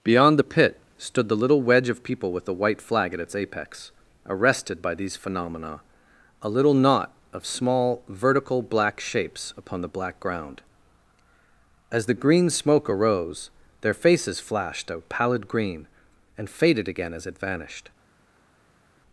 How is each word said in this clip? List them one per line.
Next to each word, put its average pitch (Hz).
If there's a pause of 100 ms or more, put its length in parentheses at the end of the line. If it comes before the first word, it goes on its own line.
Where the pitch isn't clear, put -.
Beyond 139
the 139
pit - (160)
stood -
the 110
little 131
wedge 123
of -
people 104
with 87
the 95
white 101
flag 95
at 87
its 85
apex, - (340)
arrested 98
by 87
these 95
phenomena, 82 (600)
a 110
little 139
knot 131 (220)
of -
small 123
vertical 127
black 104
shapes -
upon 92
the 85
black 92
ground. 82 (1300)
As 117
the 117
green 165
smoke -
arose, 98 (320)
their 107
faces 170
flashed 92
a 82
pallid 120
green, 92 (480)
and 104
faded 131
again 87
as 82
it 90
vanished. 90 (1200)